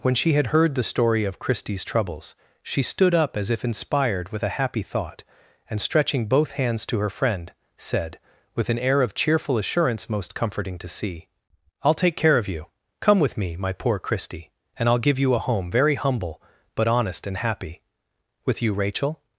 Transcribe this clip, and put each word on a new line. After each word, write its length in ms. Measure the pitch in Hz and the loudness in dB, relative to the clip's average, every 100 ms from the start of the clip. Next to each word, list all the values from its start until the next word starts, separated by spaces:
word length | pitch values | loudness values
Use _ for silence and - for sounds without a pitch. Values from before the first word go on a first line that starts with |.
When 140 | 127 | 2
she 180 | 127 165 | 2 2
had 140 | 147 127 | 2 2
heard 260 | 156 165 | 2 2
the 100 | 131 | 0
story 420 | 117 - 117 113 | 0 2 2 2
of 140 | 101 - | -2 -4
Christie's 440 | - 117 - 98 | -2 -2 -2 -4
troubles, 500 | - 117 92 76 - - _ _ | 0 0 -2 -4 -8 -8 _ _
she 180 | - - | -4 0
stood 320 | 127 - 185 | 0 2 2
up 240 | 165 151 104 | 4 0 -2
as 140 | 101 | -2
if 120 | 117 | -2
inspired 680 | 123 113 - 143 131 95 90 | 0 0 0 0 0 -2 -4
with 100 | 107 | -4
a 140 | 101 - | -4 -2
happy 240 | 135 110 | -2 -4
thought, 420 | - 113 82 - - _ _ _ _ | -4 -4 -4 -10 -20 _ _ _ _
and 100 | 107 | -2
stretching 460 | - 156 143 131 | 0 2 2 -2
both 260 | 110 131 156 | 2 2 2
hands 360 | - 123 113 - | -2 -2 0 -2
to 120 | 110 | 0
her 100 | 104 | -2
friend, 420 | - 131 95 85 _ _ - | 0 -2 -2 -8 _ _ -6
said, 400 | - 107 80 - _ _ _ | -2 0 -4 -12 _ _ _
with 140 | - 113 | -4 -2
an 100 | 117 | 0
air 220 | 127 143 | 0 2
of 120 | 120 | 0
cheerful 440 | - - 160 - 120 | 0 2 2 2 -2
assurance 520 | 101 - 147 113 - | 0 0 2 0 -2
most 240 | 107 - | -2 -4
comforting 460 | - 110 - 95 90 | -2 -2 -2 -6 -6
to 80 | 92 | -2
see: 400 | - 101 85 _ _ _ _ _ _ | -2 -2 -6 _ _ _ _ _ _
"I'll 100 | 143 | 0
take 240 | 160 180 - | 2 0 2
care 220 | 160 135 | 4 4
of 80 | 98 | 0
you; 180 | 82 78 _ _ _ | -6 -8 _ _ _
come 200 | - 208 | 4 4
with 180 | 143 - | 2 0
me, 180 | 92 | -4
my 180 | 85 95 | -2 -4
poor 260 | 95 123 101 | -2 -2 -2
Christie, 500 | - 104 - 82 - _ _ | -2 -2 -2 -6 -14 _ _
and 140 | - 120 | -2 2
I'll 80 | 120 | 2
give 220 | 143 131 | 2 2
you 160 | 135 | 2
a 40 | 120 | 2
home, 320 | 113 107 90 | 0 -2 0
very 260 | 117 151 135 | 2 2 2
humble, 460 | 139 127 87 78 _ _ _ - | 0 0 -4 -8 _ _ _ -2
but 120 | 113 | 2
honest 380 | 120 107 - 98 | 2 0 -2 -4
and 100 | 95 | -4
happy." 460 | 117 104 80 80 _ _ _ _ _ _ - | -2 -4 -6 -12 _ _ _ _ _ _ -4
"With 160 | 113 | 0
you, 100 | 113 | 0
Rachel?" 480 | 98 101 - 143 156 _ | 0 -2 0 -4 -4 _